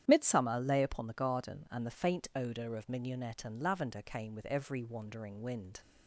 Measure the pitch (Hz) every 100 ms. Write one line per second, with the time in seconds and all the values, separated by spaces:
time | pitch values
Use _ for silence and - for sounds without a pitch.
0 | - 302 - 160 123 120 131 139 135 -
1 | 113 - 131 127 - 95 - 120 117 -
2 | 175 180 - 135 123 117 117 110 107 127
3 | 123 127 120 110 117 110 170 190 135 104
4 | - 120 110 110 - 143 139 131 117 117
5 | 107 113 107 101 120 120 92 95 - -